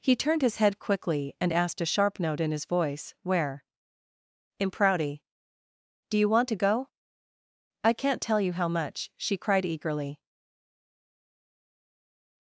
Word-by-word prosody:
He 255 - +5
turned 310 +5 +1
his 245 -5 +2
head 210 -2 +3
quickly 160 -8 -2
and 175 -2 +1
asked 175 +1 0
a - - 0
sharp 200 +3 +2
note 160 -3 -1
in 155 -1 0
his 150 -1 -3
voice: 155 -5 -2
"Where?" 155 -7 -1 0.9
"In 195 -1 0
Prouty." 170 -8 +1 0.8
"Do 215 - -1
you 210 0 +5
want 230 +4 +4
to 225 - -1
go?" 210 +7 +1 1.0
"I 225 - +7
can't 275 +3 -1
tell 215 -1 +2
you 185 -3 0
how 175 -1 0
much!" 165 -3 -3
she 200 - -1
cried 190 -1 +1
eagerly. 150 -3 -4
185 Hz, 145 wpm, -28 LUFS, 160-210 Hz, 1.0 s, I